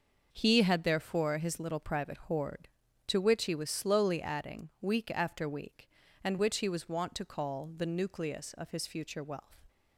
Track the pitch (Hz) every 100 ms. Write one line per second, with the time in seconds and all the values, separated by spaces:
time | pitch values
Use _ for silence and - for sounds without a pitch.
0 | _ _ _ - 220 233 190 175 165 156
1 | - 175 151 151 165 160 160 156 - 151
2 | 143 - - 160 143 - - _ _ _
3 | - 202 196 226 - 156 151 - 196 208
4 | 202 170 170 147 - - 165 _ 190 226
5 | 220 - 170 - 151 143 - - - _
6 | _ _ 190 185 214 - 202 175 - 165
7 | 175 - 190 - 143 135 151 165 170 170
8 | 190 - 160 - - - 165 165 - 165
9 | 156 165 143 135 _ - - _ _